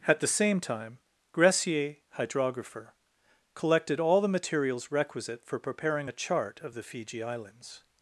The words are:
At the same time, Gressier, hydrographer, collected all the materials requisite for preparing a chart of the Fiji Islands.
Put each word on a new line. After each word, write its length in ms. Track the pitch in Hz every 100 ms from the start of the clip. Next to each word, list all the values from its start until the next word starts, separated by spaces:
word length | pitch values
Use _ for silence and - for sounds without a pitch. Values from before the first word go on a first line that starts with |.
| -
At 120 | 151
the 80 | 143
same 320 | - 208 196
time, 400 | - 110 113 123 _ _ _
Gressier, 640 | - 175 185 185 151 143 147 _ -
hydrographer, 720 | 120 139 131 123 107 113 113 _ _ _ _ _ _
collected 460 | - 160 160 160 147
all 200 | 160 190
the 80 | 202
materials 640 | 185 - 156 135 123 -
requisite 540 | 143 147 127 110 117
for 140 | - 131
preparing 500 | 139 127 156 147 139
a 60 |
chart 480 | - - 170 104 -
of 140 | 147
the 100 | 117
Fiji 400 | - 123 110 117
Islands. 600 | 117 120 101 117 - - _ _